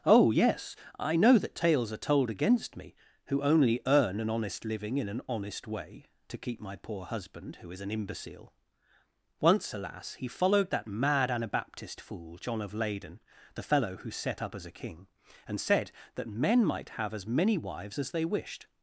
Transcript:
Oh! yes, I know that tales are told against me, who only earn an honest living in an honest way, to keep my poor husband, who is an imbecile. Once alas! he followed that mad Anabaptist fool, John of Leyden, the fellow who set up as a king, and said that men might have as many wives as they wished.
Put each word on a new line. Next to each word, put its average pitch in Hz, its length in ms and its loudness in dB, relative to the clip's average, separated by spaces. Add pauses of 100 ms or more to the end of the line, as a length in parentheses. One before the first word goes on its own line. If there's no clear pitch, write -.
Oh! 180 260 8
yes, 190 440 2 (220)
I 151 180 0
know 220 220 8
that - 180 0
tales 127 380 2
are 107 40 -6
told 139 340 2
against 175 440 0
me, 82 200 -12 (320)
who 139 160 0
only 143 420 4
earn 117 360 4
an 110 80 -2
honest 113 340 -2
living 107 340 -4
in 110 120 -2
an 110 180 -6
honest 104 400 -6
way, 98 380 -8 (240)
to - 80 -8
keep - 240 -8
my 98 160 -8
poor 98 280 -8
husband, 92 520 -8
who 90 160 -12
is 92 80 -10
an 101 100 -4
imbecile. 95 600 -6 (880)
Once 180 320 4
alas! 92 400 -10
he 123 160 -8
followed 190 420 2
that - 160 -4
mad 131 440 0
Anabaptist 117 680 -6
fool, 85 380 -10
John 117 240 -4
of 101 120 -6
Leyden, 104 460 -4 (360)
the 113 80 -6
fellow 107 340 0
who 117 140 -8
set - 300 -6
up 107 140 -6
as 90 100 -8
a 85 60 -10
king, 92 360 -12 (420)
and 107 100 -2
said 120 320 0 (240)
that 123 140 -6
men 165 340 2
might 104 280 -2
have 107 220 -6
as 101 140 -8
many 175 300 2
wives 98 420 -6
as 135 140 -4
they 165 100 -2
wished. - 440 -6 (160)